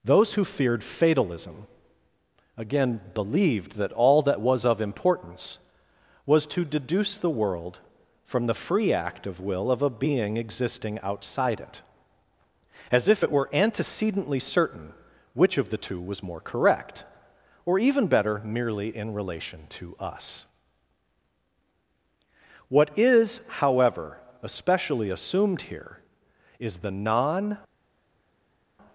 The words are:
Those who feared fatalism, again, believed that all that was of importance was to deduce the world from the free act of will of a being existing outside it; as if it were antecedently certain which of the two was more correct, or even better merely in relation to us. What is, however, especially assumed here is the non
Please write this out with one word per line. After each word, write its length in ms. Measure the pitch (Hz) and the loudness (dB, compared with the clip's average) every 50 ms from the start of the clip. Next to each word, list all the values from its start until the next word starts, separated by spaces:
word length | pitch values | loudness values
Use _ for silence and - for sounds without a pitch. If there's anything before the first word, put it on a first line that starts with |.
| _ | _
Those 300 | 117 139 190 220 208 - | 6 6 6 6 4 2
who 120 | 208 190 | 0 0
feared 380 | - - - 135 120 120 117 104 | 0 0 0 0 2 0 -2 -4
fatalism, 840 | - - - 165 165 156 139 110 87 85 82 - 95 80 73 104 - - _ _ _ _ _ _ _ _ _ _ _ _ _ _ _ _ | -10 0 4 4 4 6 4 2 0 -4 -10 -12 -14 -16 -18 -20 -20 -20 _ _ _ _ _ _ _ _ _ _ _ _ _ _ _ _
again, 440 | - 113 104 135 143 135 123 117 107 95 98 - | -12 -6 -2 0 0 2 0 0 -4 -8 -6 -4
believed 600 | 107 101 101 123 190 208 160 120 101 87 - - | -4 -4 0 0 2 2 2 2 0 -4 -6 -4
that 200 | 104 101 95 - | -4 -4 -4 2
all 280 | 113 120 131 143 151 139 | 4 6 6 6 6 4
that 180 | 139 135 98 | 2 0 2
was 240 | 107 123 131 120 120 | 2 0 0 2 2
of 160 | 123 113 101 | 2 2 2
importance 800 | 110 101 98 - - 180 175 - - 85 87 - - - - - _ _ _ _ _ _ _ _ _ _ _ _ _ | -2 -6 -6 0 2 2 2 2 -4 -16 -14 -12 -12 -12 -12 -16 _ _ _ _ _ _ _ _ _ _ _ _ _
was 220 | 139 147 156 147 | 4 4 4 4
to 180 | - - 180 175 | 0 -4 -4 -2
deduce 520 | 147 143 151 131 127 165 196 208 - - | -2 -2 -4 -2 0 0 0 0 -2 -4
the 120 | - - 170 | -2 -2 -2
world 500 | 147 113 107 98 90 85 82 90 90 - _ _ _ _ _ _ _ _ _ | 0 0 0 0 -2 -4 -8 -10 -12 -14 _ _ _ _ _ _ _ _ _
from 220 | _ - 123 120 | _ -2 0 0
the 80 | 120 113 | 0 -2
free 360 | - - - 170 214 226 175 | -2 -2 -2 0 2 2 2
act 360 | 113 90 85 87 - - - | 2 0 0 -4 -8 -8 -10
of 120 | 101 90 87 | -10 -10 -6
will 300 | 92 101 95 90 101 123 | -4 -4 -2 -2 0 0
of 120 | 127 113 | 2 2
a 80 | 143 143 | 2 -2
being 480 | 120 107 131 151 147 127 107 101 107 | 0 0 -2 0 0 0 0 -2 -2
existing 600 | 117 117 110 - - 127 117 - - - 110 104 110 - | -4 -6 -6 -4 -4 -4 -4 -4 -6 -8 -6 -8 -6 -6
outside 560 | 98 101 - - - - - 131 127 110 87 | -6 -6 -6 -8 -8 -4 -2 -2 -2 -2 -4
it; 220 | 80 - - - - _ _ _ _ _ _ _ _ _ _ _ _ _ _ _ _ _ _ - - - | -8 -18 -18 -20 -20 _ _ _ _ _ _ _ _ _ _ _ _ _ _ _ _ _ _ -20 -4 2
as 160 | - 123 117 | 2 2 4
if 160 | 190 214 - | 4 2 2
it 100 | 175 - | 2 0
were 180 | 147 143 135 - | 2 0 0 0
antecedently 880 | - 147 196 226 - - 147 - - - 214 220 190 196 160 135 143 131 | 0 2 2 2 0 -2 -4 -4 -2 -2 -2 0 -2 -2 -4 -2 -4 -4
certain 540 | - - - 180 165 - - 85 78 78 - - - _ _ _ _ _ | -4 0 2 2 2 0 -2 -14 -18 -18 -20 -20 -20 _ _ _ _ _
which 240 | _ 120 131 190 - | _ 2 2 2 2
of 120 | 143 120 - | -2 -2 -2
the 80 | 110 | -4
two 240 | - - - 98 87 | -6 -6 -8 -8 -6
was 220 | 87 92 101 - - | -6 -6 -8 -8 -8
more 180 | 90 85 80 | -10 -10 -10
correct, 640 | - - - 120 151 196 127 87 - - - - - - - - _ _ _ _ _ _ _ _ _ | -10 -6 -2 2 4 4 2 2 -4 -16 -16 -18 -20 -20 -20 -20 _ _ _ _ _ _ _ _ _
or 120 | 175 180 | 0 2
even 300 | 190 226 269 269 277 226 | 4 4 4 4 2 2
better 320 | 151 131 110 101 107 107 104 104 | 4 4 2 4 2 -2 -2 -4
merely 500 | 107 107 120 123 117 107 101 101 113 - | -4 -4 -2 -2 -2 -2 -4 -4 -6 -6
in 180 | 113 104 113 | -6 -8 -6
relation 540 | 104 104 101 92 85 80 - - - 78 78 - | -6 -6 -4 -6 -6 -8 -10 -12 -14 -16 -18 -18
to 280 | - - 90 85 - - | -14 -14 -12 -14 -10 -10
us. 460 | 98 85 - - - - - - - _ _ _ _ _ _ _ _ _ _ _ _ _ _ _ _ _ _ _ _ _ _ _ _ _ _ _ _ _ _ _ _ _ _ _ _ _ _ _ _ _ - - _ _ | -10 -10 -8 -10 -12 -12 -12 -12 -14 _ _ _ _ _ _ _ _ _ _ _ _ _ _ _ _ _ _ _ _ _ _ _ _ _ _ _ _ _ _ _ _ _ _ _ _ _ _ _ _ _ -20 -20 _ _
What 220 | 127 147 151 - - | 6 6 6 6 4
is, 440 | 202 226 254 254 233 226 202 - - - - | 4 6 8 8 6 6 4 -2 -10 -12 -14
however, 720 | - - 147 139 131 127 127 120 98 90 80 78 - - - - - _ | -4 0 2 4 6 6 4 4 4 0 -10 -10 -12 -18 -20 -20 -20 _
especially 680 | - 117 - - - - 185 180 - - 147 120 110 98 | -12 -10 -10 -4 0 2 2 2 0 -2 -2 -2 0 -2
assumed 540 | 92 - - - - 190 208 208 185 - | -2 -4 -4 -2 0 2 2 2 0 -4
here 400 | - - - 76 - - - - _ _ _ _ _ _ _ _ _ _ _ _ | -6 -10 -12 -14 -14 -16 -20 -20 _ _ _ _ _ _ _ _ _ _ _ _
is 180 | 120 113 95 | -8 -8 -6
the 140 | 87 - 101 | -6 -6 -6
non 680 | 95 98 104 110 110 117 131 147 165 190 202 208 208 - - _ _ _ _ _ _ _ _ _ _ _ _ _ _ _ _ _ _ _ _ _ _ _ 208 214 | -6 -4 -2 0 2 2 2 0 -2 -2 -2 -4 -6 -8 -12 _ _ _ _ _ _ _ _ _ _ _ _ _ _ _ _ _ _ _ _ _ _ _ -20 _